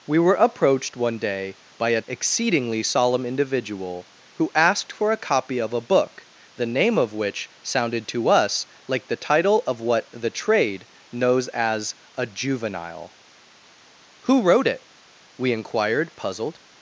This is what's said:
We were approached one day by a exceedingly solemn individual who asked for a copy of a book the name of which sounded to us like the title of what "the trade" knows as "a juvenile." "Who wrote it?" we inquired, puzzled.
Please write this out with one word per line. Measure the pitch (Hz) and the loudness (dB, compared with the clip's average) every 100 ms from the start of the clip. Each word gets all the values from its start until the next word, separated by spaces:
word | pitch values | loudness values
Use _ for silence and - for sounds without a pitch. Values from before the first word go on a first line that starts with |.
We | - 156 | 2 2
were | 170 | 4
approached | 190 226 - 147 135 - 123 | 6 4 4 4 4 -2 -2
one | 120 113 | -2 0
day | 107 98 98 - - - | -4 -4 -6 -10 -20 -4
by | 117 | 0
a | 113 - | 0 0
exceedingly | 127 - - 233 165 120 113 | -6 -4 -2 0 0 0 -2
solemn | 113 135 123 123 | 0 2 2 2
individual | 123 131 135 131 107 98 92 90 - - - | -2 -2 0 -2 -4 -8 -6 -8 -12 -20 -20
who | - 156 | -4 0
asked | 156 165 202 - | 4 2 2 -6
for | - 214 | -2 0
a | 220 | 0
copy | - 135 - 123 | 0 0 0 -4
of | 110 | -2
a | 120 | -4
book | 117 185 - - - - - | 2 2 2 -8 -20 -20 -20
the | - 117 | -6 -2
name | 123 208 202 | 0 2 2
of | 117 | 0
which | 107 104 - - - | 0 -4 -4 -14 -14
sounded | - 131 120 117 110 | -4 -2 -2 -4 -4
to | 120 120 | -2 2
us | 190 104 - - - - | 2 2 -4 -8 -16 -6
like | 131 - | -6 -4
the | 120 | -8
title | - 151 185 214 | 0 2 4 2
of | - 120 | 0 -4
what | 117 113 - | 0 0 -2
"the | 123 113 | -6 -6
trade" | - - 220 120 95 - - - | -4 0 2 2 -2 -12 -20 -12
knows | 120 123 127 127 | -2 2 2 0
as | 117 113 110 107 - - | -4 -2 -2 -6 -12 -14
"a | - 123 | -8 -8
juvenile." | 98 131 131 110 92 85 82 85 - - - - _ - _ - _ - _ - | -6 -4 -4 -4 -6 -10 -14 -16 -20 -20 -20 -20 _ -20 _ -20 _ -20 _ 2
"Who | 262 | 4
wrote | 185 196 143 | 6 4 4
it?" | 92 - - _ _ _ | -2 -10 -20 _ _ _
we | - 127 | -4 -2
inquired, | 113 104 117 107 123 165 | -2 -4 -2 0 0 -4
puzzled. | - 101 92 123 - - - | -6 -8 -6 -8 -8 -20 -20